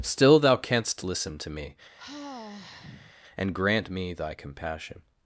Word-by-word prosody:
Still 145 +3 +7
thou 140 -3 +6
canst 120 -4 -2
listen 90 -4 -5
to 75 - -10
me, 75 -2 -12 1.6
and 95 -1 -3
grant 100 +2 0
me 90 -1 -7
thy 75 -2 -8
compassion. 80 +3 -12
90 Hz, 125 wpm, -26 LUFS, 75-110 Hz, 1.6 s, Still